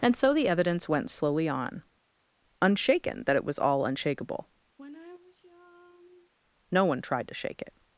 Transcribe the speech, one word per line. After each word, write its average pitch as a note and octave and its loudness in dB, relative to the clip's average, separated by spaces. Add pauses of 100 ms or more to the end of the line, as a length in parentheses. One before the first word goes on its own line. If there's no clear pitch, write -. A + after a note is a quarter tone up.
And A#3+ 4
so C4+ 4
the D4 2
evidence F3 0
went D3+ 0
slowly D3+ 0
on, C3 -4 (760)
unshaken G3+ 2
that C#3 4
it C3 0
was C#3+ -4
all C#3 2
unshakable; C3+ -4 (2250)
no F#3 2
one C3+ 0
tried B2 -4
to - -14
shake - -10
it. - -14 (240)